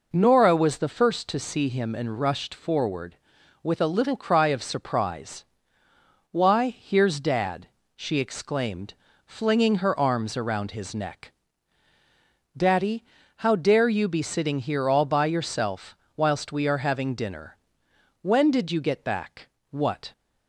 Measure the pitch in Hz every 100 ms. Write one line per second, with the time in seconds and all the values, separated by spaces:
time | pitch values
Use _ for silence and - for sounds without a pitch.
0 | _ 170 220 262 208 165 160 - 156 -
1 | 240 - - 143 - 156 139 123 113 110
2 | 120 110 139 139 - - - 156 117 90
3 | 87 _ _ _ _ _ 156 165 160 180
4 | 262 262 - 170 156 131 - 139 - 127
5 | 98 82 78 - _ _ _ _ _ _
6 | _ _ _ 170 185 214 254 - - 196
7 | 196 143 151 123 98 85 - _ _ _
8 | - 151 127 - - 143 120 90 101 _
9 | _ _ _ - 220 226 226 202 190 -
10 | 139 123 110 131 113 107 101 110 92 107
11 | 92 - - _ _ _ _ _ _ _
12 | _ _ _ _ _ 135 185 185 202 226
13 | _ _ _ _ 226 214 170 220 233 214
14 | 208 160 147 - 151 143 120 143 131 139
15 | 147 147 151 165 - - 107 92 - _
16 | _ - 151 139 - 147 143 143 143 135
17 | 135 120 107 80 78 _ _ _ _ _
18 | _ _ 175 240 302 262 165 165 147 131
19 | - 98 - - - _ _ 143 139 92
20 | - _ _ _